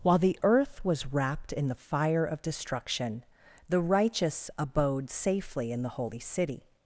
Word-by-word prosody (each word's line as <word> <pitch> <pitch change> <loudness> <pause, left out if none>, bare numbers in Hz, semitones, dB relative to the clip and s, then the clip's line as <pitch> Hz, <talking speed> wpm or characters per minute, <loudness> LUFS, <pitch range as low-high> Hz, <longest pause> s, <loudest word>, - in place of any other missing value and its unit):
While 180 0 +7
the 185 0 +3
earth 245 +6 +4
was 165 -8 0
wrapped 140 +1 -2
in 145 -1 -1
the 125 - -2
fire 155 +5 +1
of 155 -1 -5
destruction, 125 -6 -3 0.5
the 180 +1 +4
righteous 195 -2 +2
abode 140 -2 0
safely 190 -11 -2
in 120 +1 -3
the 125 - -5
holy 115 -3 -5
city. 145 0 -3
150 Hz, 160 wpm, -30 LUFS, 130-180 Hz, 0.5 s, While